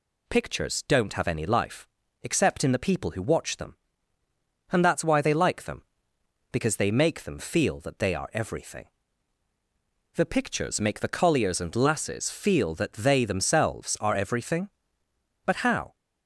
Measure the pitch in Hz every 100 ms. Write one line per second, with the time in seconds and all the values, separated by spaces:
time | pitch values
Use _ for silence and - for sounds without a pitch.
0 | _ _ _ 240 - - - - - 139
1 | 95 - 87 80 80 113 78 - - _
2 | _ _ - - 190 - 139 127 - 185
3 | 87 95 101 160 - - - - _ _
4 | _ _ _ _ _ _ _ 180 175 151
5 | 160 151 151 151 180 - - 65 _ _
6 | _ _ _ _ _ 120 117 - 101 117
7 | 160 - - 73 - 170 117 71 - -
8 | 98 78 69 - - 80 - 62 - _
9 | _ _ _ _ _ _ _ _ _ _
10 | _ - 165 262 262 - 62 - 107 -
11 | 113 - 180 143 98 87 85 113 139 156
12 | - - - - 208 175 85 80 104 -
13 | 117 139 110 92 - 160 107 64 - -
14 | 107 101 101 120 - 165 196 _ _ _
15 | _ _ _ _ - 185 247 165 67 _
16 | _ _